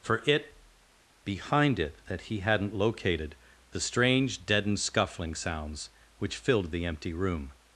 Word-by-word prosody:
For 115 0 0
it 150 +1 +2 0.7
behind 130 +6 +2
it - - -3
that - - -6
he 110 - -5
hadn't 100 0 +1
located 95 -7 0 0.4
the - - -6
strange, 125 -6 +3
deadened 105 -1 +3
scuffling 80 -2 0
sounds 75 -4 -6 0.3
which - - -4
filled 85 -6 +1
the 85 0 -3
empty 85 +1 -5
room. 85 -6 -3
100 Hz, 140 wpm, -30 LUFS, 85-115 Hz, 0.7 s, strange